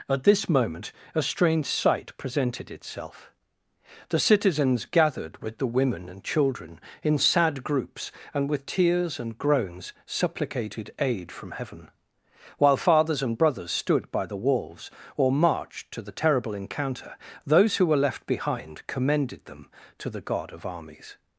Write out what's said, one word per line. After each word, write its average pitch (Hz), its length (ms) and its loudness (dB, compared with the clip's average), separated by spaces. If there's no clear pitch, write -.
At 135 140 0
this 202 260 6
moment 107 420 2
a 156 80 2
strange 160 440 2
sight - 520 0
presented 127 540 -2
itself. - 600 -12
The 160 100 2
citizens 147 640 4
gathered 147 580 0
with 110 160 -6
the 131 80 0
women 117 420 0
and 95 160 -12
children 123 560 -2
in 151 160 2
sad 156 460 0
groups, - 480 -4
and 143 160 -2
with 147 160 -2
tears 175 540 0
and 113 180 -6
groans 104 560 0
supplicated - 920 -4
aid 110 320 -2
from - 200 -12
Heaven. - 380 -10
While 143 200 6
fathers 156 440 4
and 117 160 -2
brothers 120 340 0
stood - 380 0
by 98 160 -2
the 98 100 -8
walls 98 540 -2
or 131 160 2
marched 139 600 0
to 117 100 -8
the 101 100 -12
terrible 131 420 0
encounter, 123 640 -6
those 185 300 4
who 185 100 4
were 156 100 2
left 139 300 -2
behind 120 600 -4
commended 131 580 -2
them 73 240 -16
to 131 100 -6
the 104 120 -8
God 90 300 -4
of 90 140 -14
armies. 80 520 -12